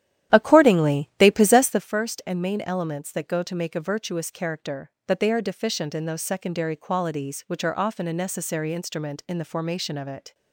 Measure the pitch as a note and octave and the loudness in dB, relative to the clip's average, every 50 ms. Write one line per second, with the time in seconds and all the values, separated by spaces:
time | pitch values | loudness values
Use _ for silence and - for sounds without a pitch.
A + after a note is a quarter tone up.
0 | _ _ _ _ _ _ - G#3+ - - D4+ D#4 D#4 B3+ F#3+ E3 D#3 D3 C#3+ C#3+ | _ _ _ _ _ _ 4 4 6 8 8 10 10 8 6 6 4 2 2 0
1 | D3+ _ _ _ G3 G3+ - - G#3+ G3 A#3 B3 C4+ - - G#3 - - - G#3 | -2 _ _ _ 6 6 8 6 6 8 8 6 6 4 -2 -4 -4 -2 -6 -6
2 | A3+ A3+ - - - - F3+ F3 F3+ F#3+ G3+ G#3 - - F#3 F#3 F3 D#3+ D3 C#3+ | -4 -6 -8 -12 -8 -6 -6 -4 -4 -4 -4 -4 -4 -4 -4 -4 -4 -4 -6 -8
3 | D3+ - - F3 D3+ - F3+ F3 F3+ - F#3+ E3+ E3+ D#3+ - E3+ D#3 F#3+ G3 A3 | -10 -8 -8 -8 -6 -4 -4 -4 -4 -4 -4 -4 -4 -4 -6 -6 -4 -4 -6 -4
4 | - - F#3 E3 D#3+ - _ - F#3 E3 D#3+ - _ - C#3+ C3+ D3 _ _ _ | -4 -6 -6 -6 -6 -8 _ -8 -6 -6 -6 -8 _ -8 -8 -8 -10 _ _ _
5 | _ - F#3+ - G#3 G#3+ A3+ A#3 G3 G3 F3+ _ - A3+ - - E3+ D3 E3 D#3 | _ -4 -2 0 0 0 0 0 -2 -4 -6 _ -6 -6 -4 -4 -6 -6 -6 -6
6 | D#3+ E3 D#3+ E3 - - F#3+ F#3+ - F#3 E3+ E3+ E3 D#3+ D#3 _ - - F#3 F3+ | -6 -6 -6 -6 -6 -6 -6 -6 -6 -6 -4 -4 -4 -4 -6 _ -6 -4 -2 -2
7 | F3+ E3 D3+ C#3+ C#3 C#3 C#3+ - - _ F3+ - - E3 - - F#3+ A3 - - | -2 -2 -4 -6 -8 -8 -10 -12 -10 _ -8 -4 -4 -4 -2 -2 -4 -4 -4 -6
8 | E3+ E3+ E3 E3+ F3+ F#3+ - F#3 - - E3+ D#3+ D#3 D#3 E3 E3+ E3+ - - E3 | -6 -4 -4 -4 -4 -6 -6 -8 -6 -6 -4 -4 -4 -4 -6 -6 -8 -8 -8 -6
9 | D3+ D3 C#3+ - _ - F3+ E3+ D#3 - - E3 D#3+ E3 E3+ F#3 - - D#3 C#3+ | -6 -8 -10 -12 _ -8 -6 -6 -6 -6 -6 -6 -4 -4 -6 -6 -6 -8 -8 -8
10 | C#3 C#3 C3+ - _ - _ _ _ _ | -8 -10 -12 -14 _ -20 _ _ _ _